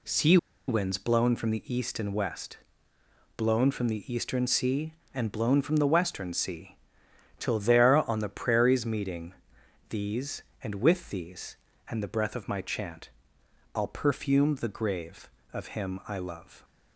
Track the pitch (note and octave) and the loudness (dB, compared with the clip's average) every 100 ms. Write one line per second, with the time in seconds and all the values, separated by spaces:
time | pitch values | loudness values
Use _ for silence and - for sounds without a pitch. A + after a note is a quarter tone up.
0 | - - D#3 F3+ _ _ - A2 F#2+ - | -4 0 6 4 _ _ -2 0 0 -2
1 | - A#2 A#2+ A#2 A2+ A2 - B2 A#2 - | 0 2 2 2 -2 -4 -4 -4 -4 -6
2 | G2+ G2+ G2 - - - _ _ _ _ | -4 -2 -4 -6 -14 -16 _ _ _ _
3 | _ _ _ - A2 A2+ C3+ - A#2+ A2 | _ _ _ -4 0 4 2 2 -2 -2
4 | - A#2+ - B2+ B2 - B2+ C3+ D#3+ _ | -4 -6 -4 -2 0 0 0 -2 -4 _
5 | _ C3+ A2+ G#2 A#2 C#3+ C3+ D3+ C#3+ D#3+ | _ -4 -4 0 2 2 2 2 4 2
6 | F#3 - F2+ F2 - E2+ F#2 - _ _ | 0 -6 -6 -4 -6 -6 -12 -20 _ _
7 | _ _ _ _ - A2 G#2 A#2+ B2 D3 | _ _ _ _ -2 0 4 6 8 6
8 | - A2 G#2+ - - A#2 B2 B2+ A2+ A2 | 2 -2 -2 -4 2 4 6 4 0 -4
9 | F#2 E2+ E2+ - _ - _ _ _ G#2+ | -4 -6 -10 -16 _ -20 _ _ _ -4
10 | G2+ A2+ C#3 - - _ A2+ G2+ B2 F#3 | -2 -4 -6 -12 -16 _ -8 2 4 4
11 | - F#2+ E2+ F#2 - - _ _ - A#2 | -2 -6 -6 -12 -14 -16 _ _ -8 -6
12 | G2+ A2+ G#2+ A#2+ G2+ G2 - - F#2+ E2 | -2 -2 -2 -4 -4 -6 -4 -6 -6 -10
13 | - _ _ _ _ _ _ A2 G#2 - | -18 _ _ _ _ _ _ -4 -4 0
14 | D3 - - C#3 C#3+ D3 A2+ - G#2+ F#2 | 0 0 0 2 4 0 -4 -2 -2 -2
15 | E2 - - _ _ A2+ - A2 F#2+ F#2+ | -6 -14 -20 _ _ -10 -8 -6 -4 -6
16 | - G2 F2+ E2 D#2+ - _ _ _ | -6 -6 -6 -10 -16 -20 _ _ _